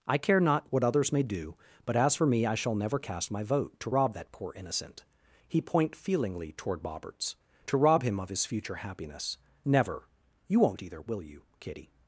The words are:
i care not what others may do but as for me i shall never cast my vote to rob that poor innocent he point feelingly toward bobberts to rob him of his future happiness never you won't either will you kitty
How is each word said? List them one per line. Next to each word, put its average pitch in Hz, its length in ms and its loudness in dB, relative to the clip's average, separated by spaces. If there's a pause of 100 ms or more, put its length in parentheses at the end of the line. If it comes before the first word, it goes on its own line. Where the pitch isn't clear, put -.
i 131 100 2
care 190 220 4
not 151 300 4
what 127 140 2
others 127 280 2
may 143 120 2
do 87 320 -4 (300)
but 117 100 0
as 131 200 4
for - 120 2
me 117 200 4
i 110 100 0
shall 113 200 -2
never 107 240 0
cast - 320 -6
my 104 120 -4
vote 127 380 -2
to 113 100 -6
rob 131 260 2
that - 160 -12
poor 92 240 -10
innocent - 500 -10 (440)
he 160 120 2
point 156 340 0
feelingly 92 580 -4
toward 87 300 -6
bobberts - 520 -8 (340)
to 139 100 2
rob 156 240 6
him 104 180 0
of 92 100 -8
his 95 160 -2
future 107 300 -6
happiness 85 600 -10 (260)
never 127 440 2 (400)
you 214 120 4
won't 110 220 2
either 82 180 -12
will 98 220 -6
you 76 220 -16 (160)
kitty - 340 -12 (140)